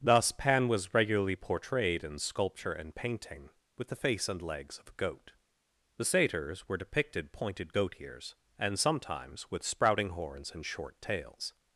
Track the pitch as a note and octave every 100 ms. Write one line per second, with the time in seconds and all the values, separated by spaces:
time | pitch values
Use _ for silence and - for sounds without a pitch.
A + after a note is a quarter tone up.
0 | B2 A#2 - - C#3 C3+ B2 A2 F2+ A#2
1 | G#2+ G#2 F#2+ F#2 - F2 - C3 G2 E2+
2 | D#2 D2 - - F#2+ - F#2 D#2+ D#2+ -
3 | A#2+ A2+ - C#2+ C#2 _ _ - B2 B2
4 | C#3+ G#2 - F#2 E2+ D2+ C#2 - - -
5 | F#2 D2 - _ _ _ _ _ _ -
6 | A#2 F#3 D#3+ F2 D2 - - G2 - D3+
7 | - F2+ D2+ - A2+ F#2+ E2 G2+ F#2+ -
8 | C#2 B1 - - _ - G2+ G2+ D3+ D#3
9 | - D2+ C2 D2+ - F2+ - - A2+ G#2
10 | G2+ E2+ D#2 C#2 C#2+ E2+ D#2 - C#2+ _
11 | - G2 B1+ - - _ _